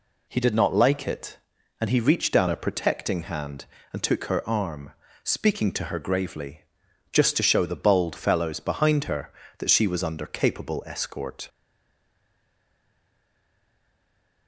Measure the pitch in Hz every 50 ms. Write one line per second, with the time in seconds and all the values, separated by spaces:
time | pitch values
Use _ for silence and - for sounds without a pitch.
0 | _ _ _ _ _ _ - 127 113 123 107 113 104 82 80 101 113 135 143 139
1 | - - 76 - - - - _ _ _ _ _ _ _ _ _ 110 98 123 123
2 | 110 127 175 - - - - 117 95 87 82 - - 101 - - - - 123 -
3 | - - 98 87 85 - 85 78 73 71 71 67 - _ - - - _ - 104
4 | - - 127 - - - 98 - - - 113 107 98 85 76 71 71 - - _
5 | _ _ - _ _ - - - - 214 208 - 110 101 - - 87 80 85 85
6 | - 90 92 95 95 87 - 78 73 69 73 - _ _ _ _ _ _ _ _
7 | _ _ - 147 143 - - - 107 - - 104 90 80 85 76 - 104 98 92
8 | 87 82 80 - - 107 92 85 85 80 78 - _ - 85 - 156 151 151 147
9 | - - 80 71 71 - _ - - - _ _ - - - - 110 95 90 85
10 | 87 80 80 78 76 - - - - 123 - - 76 78 80 71 - 80 78 -
11 | - - - 76 69 67 - - - - _ _ _ _ _ _ _ _ _ _
12 | _ _ _ _ _ _ _ _ _ _ _ _ _ _ _ _ _ _ _ _
13 | _ _ _ _ _ _ _ _ _ _ _ _ _ _ _ _ _ _ _ _
14 | _ _ _ _ _ _ _ _ _